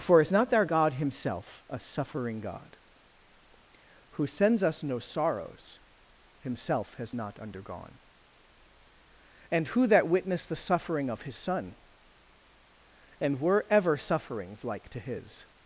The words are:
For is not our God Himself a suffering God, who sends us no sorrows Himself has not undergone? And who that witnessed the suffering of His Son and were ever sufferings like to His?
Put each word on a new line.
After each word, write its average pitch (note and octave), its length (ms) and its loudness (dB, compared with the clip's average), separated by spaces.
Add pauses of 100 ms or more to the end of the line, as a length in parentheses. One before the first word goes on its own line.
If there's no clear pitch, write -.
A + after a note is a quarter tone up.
For F3 180 8
is D#3 120 4
not A3 200 4
our A3 140 6
God D#3+ 320 2
Himself C3 720 -6
a B2+ 120 -8
suffering A#2+ 580 -6
God, G#2+ 380 -10 (1300)
who D3 160 -2
sends G#3 360 2
us D#3+ 200 0
no C3 180 -2
sorrows - 800 -4 (580)
Himself B2 560 -4
has B2 200 -10
not G#2+ 240 -8
undergone? F#2+ 600 -14 (1500)
And E3 180 2
who B3 180 4
that F#3+ 200 6
witnessed F3+ 440 0
the D#3+ 60 -2
suffering D#3+ 520 0
of A2+ 140 -6
His C3 120 -10
Son C#3 420 -6 (1400)
and C#3 220 0
were F#3+ 300 2
ever F3+ 260 4
sufferings G#2+ 680 -4
like G#2+ 260 -6
to B2 100 -8
His? - 460 -10 (180)